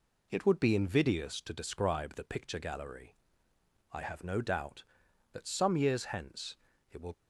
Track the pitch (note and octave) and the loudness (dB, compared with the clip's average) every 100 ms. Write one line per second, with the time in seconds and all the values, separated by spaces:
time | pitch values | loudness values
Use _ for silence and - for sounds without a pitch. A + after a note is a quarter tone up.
0 | _ _ _ G3 G3 F3+ A#2+ G#2 G2 C3+ | _ _ _ 2 4 6 6 4 4 4
1 | C#3 E2+ C#2 - - - - - G2 D#2 | 4 2 -2 -8 -8 -8 -8 0 2 2
2 | D2+ - - - - E2+ D#2 C#2+ C#2+ B1+ | -4 -10 -8 -8 -6 -6 -6 -6 -8 -12
3 | - _ _ _ _ _ _ _ _ D2+ | -18 _ _ _ _ _ _ _ _ -8
4 | D2+ D#2+ F2 G2 F#2 F2+ D2 - - _ | -8 -8 -4 -2 0 -2 -4 -14 -20 _
5 | _ _ _ - - - F#3+ E3+ C#3 B2+ | _ _ _ -12 -8 2 2 4 4 2
6 | - G2 C#2 - - - _ _ _ - | -2 -8 -8 -12 -12 -14 _ _ _ -10
7 | F2 - | -10 -10